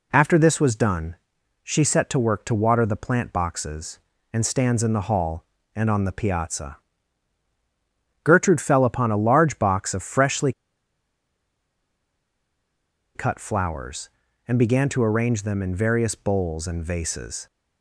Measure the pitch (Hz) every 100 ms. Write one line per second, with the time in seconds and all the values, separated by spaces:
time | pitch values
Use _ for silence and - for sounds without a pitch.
0 | _ 131 151 170 160 - 147 110 113 87
1 | 80 - _ _ _ _ - - 147 165
2 | - 139 113 104 - 110 110 117 110 107
3 | - 123 - 92 87 - 78 78 - -
4 | _ _ _ 117 113 - 123 117 113 110
5 | 92 101 82 80 _ _ _ 107 110 104
6 | 98 - 104 87 80 - 71 71 _ _
7 | _ _ _ _ _ _ _ _ _ _
8 | _ _ - 175 - 147 - 135 127 -
9 | 117 104 110 135 160 - 101 95 - 95
10 | - - 135 - 143 - _ _ _ _
11 | _ _ _ _ _ _ _ _ _ _
12 | _ _ _ _ _ _ _ _ _ _
13 | _ - 123 - - 107 90 76 62 -
14 | - _ _ _ - 120 113 127 139 131
15 | 110 110 120 113 104 101 92 90 110 117
16 | 113 - - 98 87 80 85 85 80 87
17 | 80 - 57 - - _ _ _